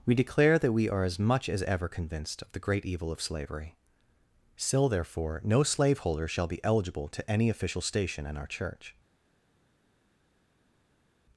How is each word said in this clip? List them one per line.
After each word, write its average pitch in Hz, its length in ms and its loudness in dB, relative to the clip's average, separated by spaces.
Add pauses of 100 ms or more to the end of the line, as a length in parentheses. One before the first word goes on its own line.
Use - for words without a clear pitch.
We 123 100 6
declare 147 420 6
that 147 140 4
we 110 180 2
are 98 140 2
as 90 160 -2
much 117 300 2
as 95 140 -2
ever 90 240 0
convinced 80 540 -6
of - 100 -16
the - 80 -10
great 101 260 0
evil 85 260 -4
of 80 100 -8
slavery; 76 540 -8 (800)
still 135 320 2
therefore, 82 560 -2
no 113 180 6
slaveholder 90 680 2
shall 87 180 -2
be 85 160 -8
eligible 90 460 0
to - 220 -10
any 110 180 4
official 95 320 -4
station 85 460 -4
in 73 100 -8
our 73 100 -10
church." - 480 -8 (2500)